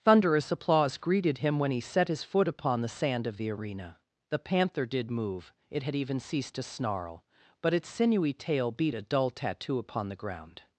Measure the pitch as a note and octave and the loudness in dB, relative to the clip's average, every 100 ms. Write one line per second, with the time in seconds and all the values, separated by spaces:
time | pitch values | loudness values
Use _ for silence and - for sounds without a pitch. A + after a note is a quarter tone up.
0 | - A3 F#3 D3+ - E3+ - D#3+ D3+ - | 8 8 8 2 2 -2 4 4 4 0
1 | E3 G3 F3 C3 D3+ D3 C#3+ B2 - F#3 | 0 2 2 2 0 2 0 -2 0 0
2 | F3+ D#3 - G3 F3+ - C#3+ A#2+ A#2 - | 2 -2 0 2 2 0 -2 0 -2 -2
3 | D3 B2 A#2 G#2 A2 G#2+ G#2+ G2 F2 - | -2 0 -4 -4 -6 -4 -6 -8 -10 -16
4 | _ _ _ D3+ - F#3 F#3 - B2 C3 | _ _ _ -6 0 2 2 0 -2 -2
5 | A#2+ A#2 G#2+ F#2 - _ _ D3 C3+ C#3+ | -2 -2 -2 -6 -10 _ _ -6 -4 -4
6 | C3 C3+ - D3 - - - - A#2 G2 | -2 -4 -2 -4 -4 -8 -10 -4 -2 -2
7 | E2+ E2 _ _ _ _ E3 E3 - - | -6 -12 _ _ _ _ 0 0 -4 0
8 | A#3 G#3+ D#3 C3+ - C#3+ A#2+ A#2 D#3+ A2+ | 2 2 0 -2 -2 0 0 0 -2 -2
9 | G#2 C#3 C3 - B2 F2+ - C3 - A2+ | -2 0 0 -2 -4 -4 -4 -4 -2 -6
10 | G2+ G2 G#2 F2 D#2+ E2 _ | -6 -6 -8 -10 -12 -20 _